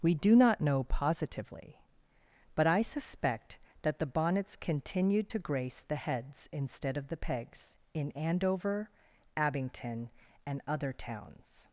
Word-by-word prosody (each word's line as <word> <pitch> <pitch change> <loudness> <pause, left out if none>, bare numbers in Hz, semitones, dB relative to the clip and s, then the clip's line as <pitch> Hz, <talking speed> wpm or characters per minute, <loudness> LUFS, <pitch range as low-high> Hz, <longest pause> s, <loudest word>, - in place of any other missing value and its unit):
We 170 +1 +5
do 205 +9 +7
not 240 -2 +9
know 140 -3 +3
positively, 145 +5 -3 0.8
but 155 - +5
I 165 +5 +6
suspect 275 +5 -2 0.2
that 155 -1 0
the 160 - 0
bonnets 170 +8 +1
continued 190 +7 +1
to 220 - -2
grace 130 -6 -3
the 150 - -3
heads 130 +1 -5
instead 140 -1 -3
of 140 -1 -5
the 165 - -4
pegs 115 - -6 0.2
in 145 -2 -3
Andover, 190 +6 0 0.4
Abington, 130 -5 -2 0.4
and 140 -1 -4
other 145 -3 -2
towns. 115 -4 -11
150 Hz, 135 wpm, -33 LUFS, 135-185 Hz, 0.8 s, not